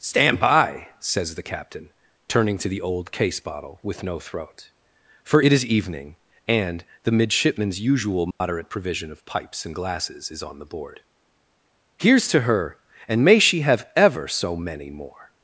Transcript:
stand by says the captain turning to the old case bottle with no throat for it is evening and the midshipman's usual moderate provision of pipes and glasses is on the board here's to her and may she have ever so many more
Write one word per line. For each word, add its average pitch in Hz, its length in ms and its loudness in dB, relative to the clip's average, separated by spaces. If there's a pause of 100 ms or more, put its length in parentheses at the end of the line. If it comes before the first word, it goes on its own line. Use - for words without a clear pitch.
stand 135 360 2
by 120 480 2 (100)
says 82 380 -4
the 87 80 -10
captain 78 500 -12 (340)
turning 107 300 2
to 98 100 -6
the 95 140 -4
old 90 300 -6
case 95 280 -2
bottle 73 440 -12
with 101 180 -6
no 87 180 -6
throat - 520 -14 (520)
for 151 200 4
it 143 100 6
is 127 140 4
evening 87 500 -2 (320)
and 92 380 0 (180)
the 117 80 2
midshipman's 104 720 2
usual 104 440 0
moderate 87 440 -4
provision 85 420 -6
of - 140 -18
pipes - 400 -8
and 82 100 -10
glasses 87 560 -8
is 76 100 -12
on 78 160 -12
the 76 80 -14
board 73 360 -12 (960)
here's 240 320 4
to 143 120 4
her 104 380 0 (300)
and 117 160 4
may 214 140 8
she 170 200 2
have 139 340 2
ever 151 320 4
so 87 300 -4
many 80 340 -8
more 73 440 -16 (100)